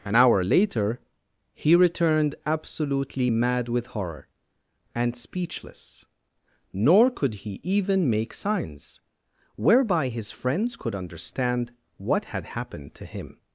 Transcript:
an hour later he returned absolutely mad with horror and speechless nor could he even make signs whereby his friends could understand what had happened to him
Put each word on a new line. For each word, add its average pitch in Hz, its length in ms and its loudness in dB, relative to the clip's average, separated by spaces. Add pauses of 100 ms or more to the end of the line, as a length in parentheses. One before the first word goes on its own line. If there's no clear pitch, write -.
an 104 140 0
hour 113 280 4
later 117 580 2 (540)
he 156 200 2
returned 165 640 2 (100)
absolutely 139 840 -2
mad 120 420 0
with 120 180 -2
horror 87 400 -6 (680)
and 120 220 -2
speechless - 880 -8 (720)
nor 175 360 6
could 123 360 -2
he 101 180 -6
even 190 460 0
make 110 240 0
signs 107 680 -4 (560)
whereby 175 540 2
his 113 220 -4
friends 185 440 -2
could 107 200 -4
understand 120 760 -2 (240)
what 127 300 -2
had 92 180 -6
happened - 520 -8
to - 100 -10
him 87 320 -8 (160)